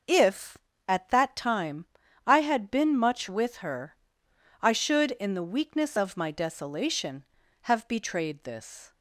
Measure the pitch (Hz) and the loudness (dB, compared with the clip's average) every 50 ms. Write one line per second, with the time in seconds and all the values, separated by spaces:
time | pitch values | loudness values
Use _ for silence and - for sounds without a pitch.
0 | _ - 349 370 233 190 196 - - - - - _ _ _ _ _ - 190 185 | _ 4 6 6 6 4 4 -2 -16 -18 -20 -20 _ _ _ _ _ -2 -2 -2
1 | - _ - 247 277 269 - - - 240 226 202 170 156 143 156 170 _ _ _ | 0 _ 2 2 2 2 -2 -6 -2 -2 -2 -2 -2 -6 -8 -10 -14 _ _ _
2 | _ _ _ _ _ - 269 311 302 294 302 254 202 196 - 269 311 311 294 254 | _ _ _ _ _ 4 4 6 6 2 0 -2 -2 0 0 2 4 4 4 4
3 | 226 240 247 - - - 185 208 233 240 - - - 160 135 123 131 151 _ _ | 4 2 2 0 -8 -6 -2 -2 -2 -2 -4 -8 -8 -6 -6 -6 -8 -12 _ _
4 | _ _ _ _ _ _ _ _ _ _ _ _ - 220 226 - - - 302 294 | _ _ _ _ _ _ _ _ _ _ _ _ 2 2 2 2 0 2 2 2
5 | 302 262 - - 202 202 190 180 175 170 196 277 311 _ - 302 302 294 - 214 | 2 0 -2 -4 -4 -2 -2 -2 -4 -2 -2 -4 -4 _ -2 -2 -2 0 0 -2
6 | 202 185 - 180 165 156 151 - 170 160 - - 156 143 143 156 170 214 - - | -2 -2 -2 -4 -4 -4 -2 -4 -4 -4 -4 -8 -10 -8 -4 -4 -2 -2 -2 -4
7 | - 156 131 139 - _ _ _ _ _ _ _ _ - 240 220 - _ 233 226 | -4 -6 -10 -10 -16 _ _ _ _ _ _ _ _ 0 0 0 0 _ -4 -4
8 | - - - 175 160 156 147 143 _ 127 117 110 - - - - - - _ _ | -4 -4 -4 -2 -2 -2 -6 -8 _ -12 -12 -12 -12 -16 -18 -20 -20 -20 _ _